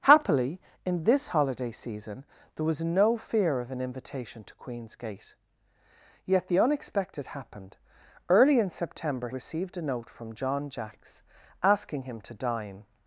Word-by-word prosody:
Happily, 175 - +7 0.2
in 180 -3 -1
this 270 - +5
holiday 135 -7 0
season, 110 +3 -7 0.3
there 155 - -2
was 160 0 0
no 200 +8 +4
fear 190 - +1
of 120 0 -6
an 130 -1 -6
invitation 125 -3 -6
to - - -10
Queen's 120 -3 -9
Gate. 110 -5 -10 0.9
Yet 185 -1 +2
the 180 - +2
unexpected 200 - +1
happened. 105 -8 -12 0.5
Early 255 +10 +8
in 205 -6 +2
September, 145 -7 -3
received 165 +9 -4
a - - -4
note 125 -6 -4
from 115 -1 -11
John 140 +4 -2
Jacks, 110 -5 -8 0.4
asking 200 -8 +4
him 125 -3 -9
to 120 - -8
dine. 105 -4 -4
140 Hz, 145 wpm, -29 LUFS, 120-185 Hz, 0.9 s, Early